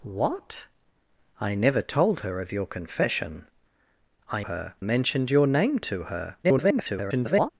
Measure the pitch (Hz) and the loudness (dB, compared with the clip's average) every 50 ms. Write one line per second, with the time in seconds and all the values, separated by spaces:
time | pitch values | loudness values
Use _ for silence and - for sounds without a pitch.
0 | - 107 95 98 123 202 330 403 _ _ - - - _ _ _ _ _ _ _ | -10 -8 -2 0 0 0 0 -4 _ _ -18 -18 -18 _ _ _ _ _ _ _
1 | _ _ _ _ _ _ _ - 107 101 101 101 107 139 139 117 - - - 143 | _ _ _ _ _ _ _ -6 -4 -2 0 2 2 4 4 2 -2 0 2 2
2 | 170 220 196 - - 98 92 92 92 90 101 101 95 - - 95 82 - - - | 4 4 2 -2 -4 -6 -6 -6 -6 -4 -4 -4 -4 -4 -6 -10 -10 -8 -2 -2
3 | - - - - - 90 - - - _ _ _ _ _ _ _ _ _ _ _ | 0 0 0 -4 -4 -6 -8 -12 -16 _ _ _ _ _ _ _ _ _ _ _
4 | _ _ _ _ _ - - 107 101 - 87 85 85 90 - _ 95 104 117 127 | _ _ _ _ _ -6 -6 -6 -4 -4 -6 -6 -6 -10 -10 _ -2 0 0 0
5 | 127 - - 139 131 123 139 143 147 139 135 143 185 269 302 226 - - 101 90 | 0 0 0 0 0 4 4 4 4 6 4 2 2 2 0 -2 -2 -4 -4 -6
6 | 80 - 95 85 85 82 87 _ - 175 135 131 147 196 302 240 - - 104 92 | -6 -6 -6 -8 -8 -8 -12 _ 2 4 4 6 4 2 2 2 -2 -2 -4 -4
7 | 101 98 107 127 120 123 170 208 - 294 _ | -2 -2 0 -2 0 2 4 2 2 2 _